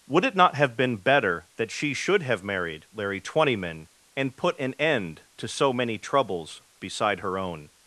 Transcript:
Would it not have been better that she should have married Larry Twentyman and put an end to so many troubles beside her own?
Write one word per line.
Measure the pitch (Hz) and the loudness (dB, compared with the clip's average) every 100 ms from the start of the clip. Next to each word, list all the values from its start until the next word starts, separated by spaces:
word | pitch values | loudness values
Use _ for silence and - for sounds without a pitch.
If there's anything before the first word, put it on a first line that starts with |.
| - | 2
Would | 147 | 2
it | 254 190 | 4 6
not | 180 131 | 4 6
have | 143 117 | 2 4
been | 127 110 | 0 2
better | 123 139 104 85 - - | 4 4 4 -2 -6 -6
that | 113 | -6
she | - 147 | -4 -4
should | 131 - 196 | -2 0 0
have | 135 107 | 2 -2
married | 101 95 85 78 - | 0 -2 -2 -6 -12
Larry | 107 101 98 | -6 -4 -4
Twentyman | - 156 151 110 90 80 78 _ _ - | -2 2 2 2 -4 -8 -16 _ _ -6
and | 135 - | -6 -2
put | 180 170 | -4 -2
an | 135 127 | -6 -2
end | 156 135 87 76 _ - | 0 0 -2 -12 _ -14
to | 117 | -10
so | - 143 | 0 2
many | 123 120 107 | 2 -2 -4
troubles | - 139 107 90 80 - _ _ | 0 0 0 -4 -8 -18 _ _
beside | 95 - 110 95 | -12 -2 0 0
her | 98 92 | -4 -4
own? | 92 80 76 _ | -6 -8 -14 _